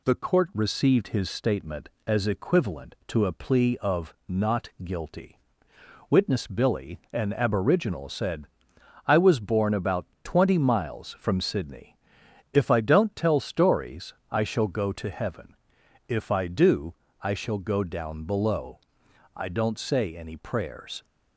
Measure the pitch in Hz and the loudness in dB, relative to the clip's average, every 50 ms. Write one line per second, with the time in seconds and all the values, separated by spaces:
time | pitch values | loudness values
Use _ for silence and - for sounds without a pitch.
0 | _ 131 123 - - - - 180 180 165 - 107 110 101 - - - 135 131 120 | _ 0 0 0 0 2 2 2 2 2 0 -2 -2 -2 0 2 2 4 4 4
1 | 101 - - 104 95 - - - - 117 104 98 - 78 76 73 - - _ _ | 2 0 -2 -2 -2 -2 -6 -4 -2 -2 -2 -2 -4 -8 -10 -10 -10 -14 _ _
2 | _ - 107 107 95 107 98 - - - - 180 135 107 82 69 64 - - _ | _ -2 -2 0 0 -2 -4 -4 -4 2 2 2 2 0 -6 -8 -12 -16 -20 _
3 | _ - - 117 107 95 85 _ - - 135 127 123 123 120 - - 101 92 87 | _ -2 0 0 0 0 -2 _ -2 0 2 2 4 2 0 -2 -2 -2 -2 -2
4 | 85 82 - _ _ - 92 92 107 107 117 117 - - _ - 95 85 92 85 | -4 -8 -16 _ _ -4 -2 0 0 0 0 -2 -4 -10 _ -12 -8 -6 -6 -6
5 | 80 76 - - - - - _ _ _ _ _ _ _ _ - - - - - | -6 -8 -12 -16 -16 -16 -20 _ _ _ _ _ _ _ _ -20 -20 -20 -20 -20
6 | - _ 139 170 202 - 135 120 - - 95 92 127 131 101 67 65 73 87 - | -2 _ 4 4 4 4 0 -2 -2 -4 -2 2 2 2 2 0 -6 -10 -14 -14
7 | _ _ - 120 110 101 98 - 123 117 107 98 92 120 175 175 - 110 85 69 | _ _ -4 -2 -2 -2 -2 0 0 0 0 2 2 2 2 2 0 -4 -4 -4
8 | 69 71 - - 117 95 82 78 73 _ _ _ _ _ _ _ _ - - - | -8 -10 -8 -6 -4 -4 -4 -6 -10 _ _ _ _ _ _ _ _ -20 -20 -8
9 | _ - 147 165 180 190 160 120 107 90 113 110 107 104 104 101 87 101 92 90 | _ 4 4 8 8 6 6 4 0 0 2 2 4 4 2 0 0 0 -2 -2
10 | - _ _ _ _ - - 175 190 185 190 170 139 127 120 101 85 71 62 - | -4 _ _ _ _ 0 2 2 4 4 4 2 4 2 2 2 0 -4 -10 -12
11 | - - - - - 117 98 92 - - - 104 85 71 64 58 - - _ _ | -16 -16 -18 -6 -2 0 0 0 -2 -2 -4 -4 -6 -6 -12 -16 -18 -20 _ _
12 | _ _ _ _ _ - _ - _ _ - 143 131 - 131 117 110 104 147 190 | _ _ _ _ _ -20 _ -20 _ _ 2 2 4 6 2 2 6 6 6 6
13 | 226 208 _ - - 165 156 139 - - - - 175 190 131 80 65 62 69 90 | 4 2 _ -2 0 2 2 2 0 -4 0 2 4 4 4 2 -2 -6 -12 -12
14 | - - - _ _ _ - 110 107 - - 120 107 101 85 110 101 101 95 - | -14 -16 -20 _ _ _ -2 -2 -2 0 0 0 -2 0 0 -2 -2 -2 -4 -4
15 | - 101 90 - 117 95 - - - - _ _ _ _ _ _ _ _ _ _ | -8 -8 -6 -6 -6 -6 -6 -10 -20 -20 _ _ _ _ _ _ _ _ _ _
16 | _ - 117 110 - - 104 95 92 87 90 92 165 190 135 - 73 85 - _ | _ -4 -4 -4 -2 -2 -2 -2 -2 -4 2 4 4 4 4 2 -2 -10 -12 _
17 | _ _ _ _ - 98 104 - - - 107 101 87 104 101 101 101 85 90 85 | _ _ _ _ -4 -4 -4 -4 -4 -6 -6 -4 -2 -2 -2 -2 -2 -2 -6 -8
18 | 80 78 78 80 78 80 101 98 104 110 101 80 64 131 - _ _ _ _ _ | -8 -8 -8 -10 -6 -4 -2 0 0 0 0 -2 -6 -10 -16 _ _ _ _ _
19 | _ _ _ _ _ _ _ - 92 95 87 113 110 113 110 - - - 143 131 | _ _ _ _ _ _ _ -10 -8 -6 -2 -2 -2 -2 -2 -6 -6 -2 -2 -2
20 | 110 85 80 85 82 80 80 78 - - - 117 92 71 58 - - - - - | -2 -2 -6 -10 -12 -12 -12 -14 -10 -6 -4 -4 -4 -6 -10 -14 -16 -16 -16 -16
21 | _ _ _ _ _ _ _ | _ _ _ _ _ _ _